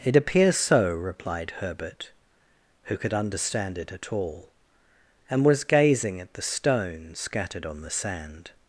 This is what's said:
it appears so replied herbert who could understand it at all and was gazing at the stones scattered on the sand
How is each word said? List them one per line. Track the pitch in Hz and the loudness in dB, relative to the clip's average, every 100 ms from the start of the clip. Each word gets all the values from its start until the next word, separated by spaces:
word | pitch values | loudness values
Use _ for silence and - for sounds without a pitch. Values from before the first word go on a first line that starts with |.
it | 131 | 6
appears | 139 - 185 190 165 | 4 6 4 6 4
so | - 139 92 | 4 4 4
replied | 82 90 85 95 85 85 - | 0 -4 -8 -6 -6 -8 -8
herbert | 95 80 82 - - _ _ _ _ _ _ _ | -8 -8 -10 -12 -18 _ _ _ _ _ _ _
who | - 110 | -8 -4
could | 110 | -2
understand | 104 107 98 - 113 98 87 | -2 -2 -4 -4 -4 -4 -6
it | 80 | -10
at | 92 - | -12 -6
all | 107 87 73 - _ _ _ _ _ _ _ _ | -4 -4 -8 -16 _ _ _ _ _ _ _ _
and | 131 | 4
was | 143 143 | 4 4
gazing | - 147 147 123 110 92 | 4 6 6 4 0 -6
at | 90 | -12
the | - | -10
stones | - - 147 127 92 80 80 82 | -6 -2 0 2 -2 -8 -12 -12
scattered | - 110 90 90 82 | -6 -6 -6 -8 -8
on | 76 | -10
the | 78 | -8
sand | - 107 87 78 78 - _ | -6 -6 -8 -10 -16 -20 _